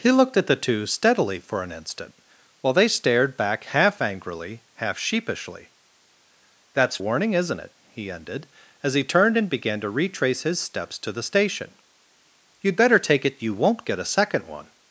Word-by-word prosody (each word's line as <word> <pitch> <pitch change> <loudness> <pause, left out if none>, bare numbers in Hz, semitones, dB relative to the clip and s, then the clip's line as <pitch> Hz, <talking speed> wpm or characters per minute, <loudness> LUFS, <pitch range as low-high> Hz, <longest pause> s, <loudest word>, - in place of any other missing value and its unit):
He 245 - +4
looked 260 0 +5
at 195 - +3
the 140 - +5
two 110 -5 -2
steadily 220 - +2
for 90 +1 -6
an 90 -1 -9
instant, 80 0 -11 0.5
while 130 -1 +1
they 195 - +6
stared 135 - +2
back 105 +1 -2
half 205 0 +3
angrily, 95 +3 -6
half - - -4
sheepishly. 225 0 -4 1.0
"That's - - +2
warning, 210 -1 -1
isn't 175 -1 -1
it?" - - -18
he 105 -5 -11
ended, 85 -3 -11 0.4
as 140 -1 -1
he 140 -1 +2
turned 200 +7 +4
and 210 -4 +1
began 110 -5 -2
to 105 -1 -5
retrace 140 - -1
his 170 +2 -1
steps - - -6
to - - -6
the 115 - -7
station. 200 - 0 0.9
"You'd 195 +3 +3
better 230 -3 +8
take 140 -2 +2
it 135 -3 -4
you 110 -1 -2
won't 200 - +1
get - - -3
a - - -3
second - - +1
one." - - -15
140 Hz, 180 wpm, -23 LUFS, -, 1.0 s, better